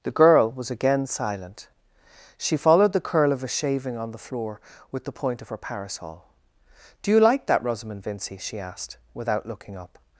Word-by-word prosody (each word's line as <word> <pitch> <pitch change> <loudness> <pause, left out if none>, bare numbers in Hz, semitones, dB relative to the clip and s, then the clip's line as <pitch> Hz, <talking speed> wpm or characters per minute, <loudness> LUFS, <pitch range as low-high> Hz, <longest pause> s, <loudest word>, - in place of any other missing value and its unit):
The - - -4
girl 160 -8 +7
was 125 0 -8
again 135 +3 +1
silent. 100 -6 -6 0.7
She - - 0
followed 165 +7 +6
the 190 - +1
curl 150 -5 +2
of 130 -1 -4
a - - -5
shaving 135 -3 -2
on 115 0 -7
the 115 - -13
floor 110 -3 -8 0.3
with 130 - -7
the - - -7
point 125 -4 -4
of - - -17
her 110 - -7
parasol. 85 -4 -9 0.8
"Do - - -2
you 220 +1 +7
like 235 +5 +5
that - - +3
Rosamond 110 -4 -5
Vincy?" 100 -1 -7
she 105 +3 -7
asked, 90 -9 -9 0.2
without 115 -3 -3
looking 105 -3 -11
up. 90 -1 -15
120 Hz, 190 wpm, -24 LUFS, 105-140 Hz, 0.8 s, girl